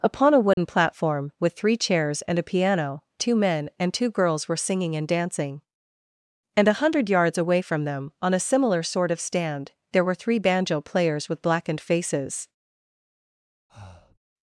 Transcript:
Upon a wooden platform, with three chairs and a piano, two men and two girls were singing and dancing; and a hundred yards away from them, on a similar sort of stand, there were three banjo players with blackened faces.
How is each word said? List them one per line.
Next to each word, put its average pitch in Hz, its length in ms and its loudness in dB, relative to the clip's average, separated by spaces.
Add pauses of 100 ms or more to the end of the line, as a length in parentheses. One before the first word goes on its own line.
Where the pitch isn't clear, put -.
Upon 285 300 2
a 285 60 6
wooden 196 260 2
platform, 156 720 -2
with 170 140 0
three 226 240 0
chairs 151 460 0
and 175 160 -2
a 170 40 -2
piano, 180 600 0 (160)
two 240 160 0
men 170 420 0
and 180 160 -2
two 247 160 -2
girls 170 380 0
were 165 100 -2
singing 180 380 -2
and 156 120 -4
dancing; 165 540 -4 (960)
and 208 100 6
a 208 140 2
hundred 302 260 0
yards 170 300 2
away 175 240 2
from 156 240 -4
them, 139 340 -6
on 185 140 0
a 185 60 0
similar 240 420 2
sort 175 300 -2
of 170 80 -2
stand, 151 540 -6 (180)
there 180 120 2
were 180 120 0
three 233 240 -2
banjo 185 420 0
players 160 480 -2
with 160 140 -6
blackened 165 360 0
faces. 165 680 -4 (2000)